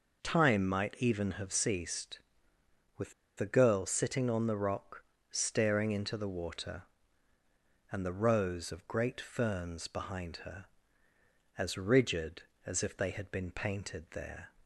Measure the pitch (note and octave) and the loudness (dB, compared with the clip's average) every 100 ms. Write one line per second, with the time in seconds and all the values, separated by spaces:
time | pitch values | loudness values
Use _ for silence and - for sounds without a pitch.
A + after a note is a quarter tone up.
0 | _ _ - E3+ D3+ G#2 F#2+ F#2+ G#2 - | _ _ 0 6 6 6 4 0 -2 0
1 | B2 G#2 G2+ F2+ F#2+ - - F#2 E2 - | 0 2 -2 -2 -4 -2 0 -2 -4 -8
2 | - - _ _ _ _ _ _ _ - | -10 -16 _ _ _ _ _ _ _ -10
3 | G2+ - _ - G2+ C3+ B2 G2 F2+ - | -10 -10 _ -6 2 6 8 6 0 -2
4 | B2+ C#3 B2 A2+ A2+ G#2 G2+ G2 - - | 0 0 0 2 0 0 0 -2 -6 -20
5 | _ _ _ - - - G#2+ G#2 G#2+ G2+ | _ _ _ -4 0 2 4 4 2 0
6 | G2+ A2 G#2 F2+ E2+ - - F2 - _ | -2 -4 -4 -4 -6 -6 -10 -12 -14 _
7 | _ _ _ _ _ _ _ _ _ G#2 | _ _ _ _ _ _ _ _ _ -4
8 | F2+ F2+ A2+ A2 F#2 F2 E2+ E2 - A2 | -4 2 4 4 2 -2 -6 -10 -4 -2
9 | B2 - - - A#2 F#2 F2 E2 - G2+ | -2 -4 -10 -2 0 0 -4 -8 -8 -8
10 | F2+ F#2+ F2 - F2 F2 - _ _ _ | -6 -6 -6 -10 -12 -12 -16 _ _ _
11 | _ _ _ _ _ - F#2 - F#2+ C3 | _ _ _ _ _ -6 -4 -4 6 6
12 | B2 E2+ D#2+ - - _ - F#2 G#2 - | 6 -2 -4 -10 -20 _ -6 -4 -4 -2
13 | F#2 F#2+ F#2+ G2 F2+ - G#2+ G2 F#2+ F2+ | -4 -4 -6 -6 -6 -4 -4 -4 -6 -12
14 | D#2+ E2+ D2+ D2+ F2 _ | -10 -10 -10 -12 -16 _